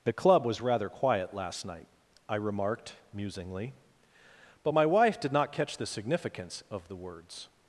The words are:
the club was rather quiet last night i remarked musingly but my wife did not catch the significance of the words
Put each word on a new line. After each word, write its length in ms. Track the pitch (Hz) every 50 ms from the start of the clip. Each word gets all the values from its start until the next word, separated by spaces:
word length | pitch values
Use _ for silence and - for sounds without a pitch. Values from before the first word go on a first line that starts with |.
| _
the 100 | 117 113
club 320 | - - 185 185 160 123
was 160 | 120 107 101
rather 280 | 113 123 120 113 104 95
quiet 440 | - - - 131 117 98 92 - 101
last 320 | 98 95 85 - - -
night 220 | 95 87 80 - _ _ _ _ _ _ _ _
i 80 | - 107
remarked 600 | 104 104 104 101 101 98 101 117 - - - - - _ _ -
musingly 600 | 101 101 101 - 98 87 90 92 95 107 131 131 - _ _ _ _ _ _ _ - - - - - - - - _ _
but 100 | 156
my 140 | 147 156 156
wife 340 | 156 175 214 240 226 196 -
did 120 | - 139 139
not 180 | 147 143 -
catch 260 | - - 151 - -
the 80 | - 117
significance 800 | - - 113 98 117 160 170 - 110 - - 92 85 - - - _
of 160 | 110 95 87
the 80 | 87 98
words 540 | 90 90 90 87 82 85 85 - - - - _ _ _